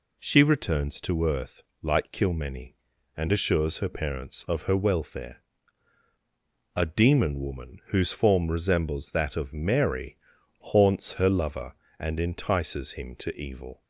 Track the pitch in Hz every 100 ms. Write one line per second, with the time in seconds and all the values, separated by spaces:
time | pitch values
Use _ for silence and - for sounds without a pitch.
0 | _ _ - 143 147 147 - 76 71 -
1 | - 82 82 69 60 - _ _ 76 78
2 | - - 98 82 71 65 64 _ _ _
3 | _ - 82 101 - 85 78 - 92 -
4 | 76 65 65 - - 82 - 95 101 87
5 | 71 67 60 - _ _ _ _ _ _
6 | _ _ _ _ _ _ _ 87 82 -
7 | 117 147 82 71 69 65 64 92 - 98
8 | 90 - 110 92 82 82 87 87 78 71
9 | - 78 76 - 69 76 85 131 113 65
10 | 67 _ _ _ _ _ - 107 98 98
11 | - - 95 92 76 67 64 - _ _
12 | 80 80 85 87 - 92 82 73 65 -
13 | 64 60 - - 71 64 64 64